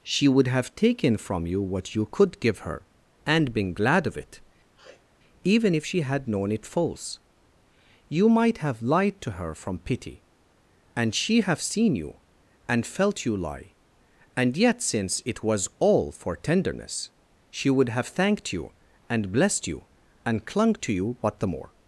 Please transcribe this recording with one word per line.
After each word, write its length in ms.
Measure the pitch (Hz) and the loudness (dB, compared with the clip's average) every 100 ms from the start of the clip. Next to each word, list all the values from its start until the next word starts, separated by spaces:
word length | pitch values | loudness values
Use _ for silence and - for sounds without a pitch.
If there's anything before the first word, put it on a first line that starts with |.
She 240 | - - 143 | -4 2 4
would 200 | 131 127 | 4 2
have 280 | 127 120 | 0 -2
taken 420 | - 226 240 139 107 | 0 0 2 0 0
from 280 | - 92 | -2 -4
you 160 | 85 92 | -2 -2
what 340 | 95 95 - | -2 -4 -4
you 100 | 107 | -4
could 340 | 110 - 196 - | -4 2 2 4
give 200 | 117 - | -2 -2
her 260 | - 73 _ _ _ _ | -8 -10 _ _ _ _
and 280 | - 160 143 | 0 2 2
been 200 | 110 95 | 0 -2
glad 340 | 85 113 175 - | 0 2 2 0
of 100 | - | -6
it, 240 | - - - _ _ _ - - _ _ _ _ | -14 -20 -20 _ _ _ -20 -20 _ _ _ _
even 320 | 180 226 220 | 2 4 4
if 100 | 160 | 0
she 160 | - - | 0 -4
had 280 | 127 139 131 | -2 -2 -2
known 220 | 101 98 | -2 0
it 140 | 107 - | -2 -2
false. 540 | - 156 - - - _ _ _ _ _ _ _ _ _ | -2 -2 -4 -12 -14 _ _ _ _ _ _ _ _ _
You 200 | 160 220 | 2 4
might 300 | 226 233 226 | 6 4 2
have 240 | 147 113 | -4 -4
lied 400 | 117 165 202 196 | 0 2 2 -2
to 100 | - | -10
her 220 | 90 85 | -6 -8
from 240 | 80 - 90 | -8 -8 -8
pity, 420 | - 123 - - _ _ _ _ _ _ _ - | -4 -4 -6 -18 _ _ _ _ _ _ _ -2
and 180 | 113 | -2
she 260 | - - 233 | 0 2 2
have 200 | 190 156 | 2 -2
seen 360 | - 202 226 113 | -2 0 2 0
you 220 | 73 - _ _ _ _ - | -4 -12 _ _ _ _ -2
and 180 | 120 110 | -2 -2
felt 400 | - 202 196 123 | 0 0 0 -2
you 100 | 101 | -2
lie, 360 | 82 69 - _ _ _ _ _ _ - | -4 -8 -16 _ _ _ _ _ _ 0
and 200 | 127 143 | 0 4
yet 260 | 240 233 | 2 2
since 400 | - 113 95 - - | -2 -2 -2 -4 -6
it 160 | 107 | -2
was 260 | 107 107 92 _ | 0 0 -2 _
all 320 | 185 175 76 | 4 4 0
for 240 | - 98 85 | -6 -8 -6
tenderness 720 | - 180 120 62 - - - _ _ _ _ | 0 0 0 -6 -10 -10 -12 _ _ _ _
she 200 | - 139 | -2 2
would 180 | 131 123 | 4 2
have 200 | 117 117 | 0 -4
thanked 440 | - 196 208 - | 0 0 0 -2
you 200 | 90 69 _ _ _ _ | -6 -8 _ _ _ _
and 240 | 117 98 | -2 0
blessed 360 | 107 196 - - | 2 2 0 -4
you 160 | 71 - _ _ _ 117 | -8 -12 _ _ _ -2
and 180 | 110 | -2
clung 300 | - 202 226 | -2 2 2
to 180 | 208 - | 2 -2
you 240 | 95 101 123 | -2 -2 -2
what 180 | 107 - | -4 -2
the 80 | 101 | -4
more. 280 | 69 - _ | -4 -10 _